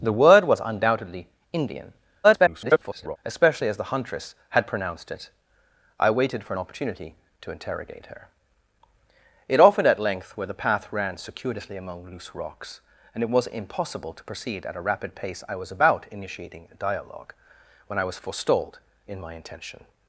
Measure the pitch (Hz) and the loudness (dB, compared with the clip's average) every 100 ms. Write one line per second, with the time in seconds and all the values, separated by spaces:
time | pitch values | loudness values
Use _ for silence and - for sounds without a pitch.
0 | 110 107 151 202 175 117 113 104 113 113 | 0 6 10 10 8 0 0 0 0 0
1 | 92 90 - _ _ 170 135 67 - _ | -4 -12 -16 _ _ -4 -4 -6 -14 _
2 | _ _ 208 220 175 - - - - - | _ _ 4 6 4 2 2 2 2 -12
3 | 80 76 - - 165 147 120 101 98 131 | -10 -10 -10 4 4 4 -2 -2 -4 -4
4 | 120 71 - - _ 120 - 107 92 82 | -4 -10 -10 -20 _ 0 0 -6 -6 -8
5 | - - - _ _ _ _ _ _ _ | -12 -14 -14 _ _ _ _ _ _ _
6 | 110 113 131 120 - 95 90 - 135 90 | 2 4 0 -2 -6 -6 -6 -8 -8 -8
7 | 80 - _ _ - 82 - 85 85 - | -12 -16 _ _ -14 -10 -8 -8 -10 -16
8 | - - - _ _ _ _ _ _ _ | -18 -20 -20 _ _ _ _ _ _ _
9 | _ _ _ _ - 131 190 202 147 101 | _ _ _ _ 0 8 8 8 4 4
10 | 107 92 - - 95 98 123 104 - 104 | 0 -4 -8 -8 -8 -4 0 0 -2 -6
11 | 98 90 - - 131 104 - 98 92 87 | -6 -8 -14 -8 -8 -8 -10 -12 -10 -12
12 | 90 90 - 82 78 - - - _ _ | -14 -16 -14 -10 -10 -12 -18 -18 _ _
13 | _ 107 113 123 120 113 98 - 170 - | _ -6 0 0 0 -10 -8 -8 -6 -8
14 | - - - 104 - 98 - 87 90 98 | -10 -12 -14 -10 -8 -8 -8 -6 -4 -4
15 | 92 - 98 85 - 98 90 95 156 113 | -6 -8 -10 -10 -12 -10 -10 2 2 2
16 | - 104 95 - 85 82 85 - 98 92 | -6 -14 -12 -14 -14 -16 -20 -8 -4 -4
17 | - - - - _ _ _ _ _ 98 | -8 -16 -18 -20 _ _ _ _ _ -4
18 | 92 - - - - 110 78 - _ _ | -4 -6 -10 -6 0 0 0 -14 _ _
19 | - 98 82 82 - 82 - - - _ | -14 -12 -10 -12 -14 -16 -16 -18 -20 _